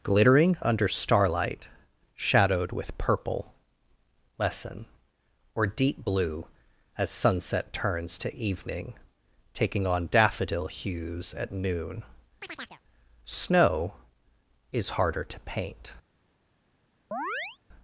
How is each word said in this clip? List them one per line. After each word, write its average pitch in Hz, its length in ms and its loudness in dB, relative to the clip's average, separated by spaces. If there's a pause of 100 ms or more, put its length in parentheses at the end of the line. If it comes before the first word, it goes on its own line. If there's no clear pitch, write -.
Glittering 127 600 4
under 110 240 0
starlight, 92 800 2 (460)
shadowed 95 560 2
with - 280 -8
purple, - 560 -4 (840)
lesson, - 460 0 (720)
or 110 100 2
deep 135 400 -2
blue 87 420 -2 (520)
as 98 120 2
sunset - 640 4
turns 85 460 -4
to - 160 -4
evening, 98 580 -6 (640)
taking 104 320 -2
on 87 240 -2
daffodil 98 560 2
hues 85 680 -6
at - 180 -8
noon, 95 500 -6 (1200)
snow 98 760 2 (760)
is 120 180 0
harder 85 340 -2
to - 160 -10
paint. - 520 -10 (1900)